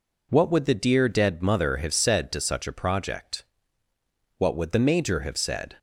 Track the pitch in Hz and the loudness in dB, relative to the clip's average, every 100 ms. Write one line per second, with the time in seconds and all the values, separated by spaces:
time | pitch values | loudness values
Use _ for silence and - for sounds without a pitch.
0 | _ _ _ 127 175 165 139 110 123 131 | _ _ _ 2 4 2 2 0 2 4
1 | 127 104 101 82 92 104 78 67 80 - | 4 2 2 2 0 2 0 -2 -4 0
2 | - 101 73 73 - 65 - - 92 95 | 2 0 -2 -6 -4 -4 -6 -6 -4 -2
3 | - 55 _ - _ _ _ _ _ _ | -4 -10 _ -14 _ _ _ _ _ _
4 | _ _ _ _ 90 67 80 110 131 170 | _ _ _ _ -2 0 0 2 2 2
5 | 147 80 69 69 - 64 - - | 0 -2 -4 -6 -4 -6 -8 -14